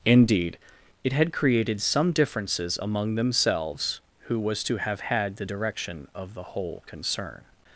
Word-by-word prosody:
Indeed 110 -8 +6 0.5
it 130 - 0
had 160 +4 +3
created 115 -6 +2
some 150 +10 +3
differences 100 - 0
among 105 +1 -2
themselves 115 - +1 0.3
who 115 - -1
was 110 0 -1
to 120 - -1
have 105 -1 -3
had 105 -5 -1
the 100 - -6
direction 100 -7 -5
of 95 +3 -11
the 90 - -10
whole - - -7
concern. - - -5
110 Hz, 145 wpm, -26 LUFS, 100-120 Hz, 0.5 s, Indeed